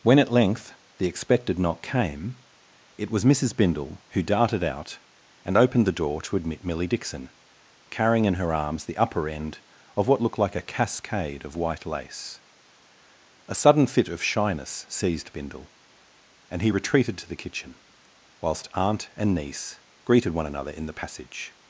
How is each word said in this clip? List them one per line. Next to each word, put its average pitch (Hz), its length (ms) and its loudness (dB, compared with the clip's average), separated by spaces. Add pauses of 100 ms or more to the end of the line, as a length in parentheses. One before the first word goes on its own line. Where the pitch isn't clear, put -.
When 123 140 8
at 139 140 4
length 117 420 2 (240)
the 92 80 0
expected 92 540 0
knock 85 240 0
came, 104 540 -4 (600)
it 104 140 -6
was 107 120 0
Missus 135 300 4
Bindle 82 560 0
who - 140 0
darted 101 400 2
out 73 340 -6 (480)
and 95 100 -2
opened 123 300 6
the 95 60 4
door 80 320 -2
to - 120 -6
admit 80 280 -4
Millie 87 240 -2
Dixon, 71 420 -6 (640)
carrying 113 340 4
in 98 100 4
her 87 160 0
arms 78 340 -2
the 82 120 -8
upper 87 320 0
end 78 300 -8 (360)
of 101 120 0
what 127 140 4
looked 113 180 -2
like 101 180 0
a 87 60 -4
cascade 85 840 -6
of 73 120 -10
white 82 280 -4
lace. - 560 -10 (1040)
A - 80 -8
sudden 147 320 6
fit 110 220 2
of 85 160 -6
shyness 95 640 -2
seized 85 460 -4
Bindle, 71 360 -12 (800)
and 87 120 -4
he 107 80 4
retreated 104 500 2
to - 100 -16
the - 140 -10
kitchen; - 320 -12 (680)
whilst 80 340 -2
aunt 98 420 -2
and 104 180 2
niece 71 460 -8 (240)
greeted 120 280 4
one 80 140 -2
another 71 240 -8
in 78 160 -8
the 78 140 -10
passage. - 580 -12 (140)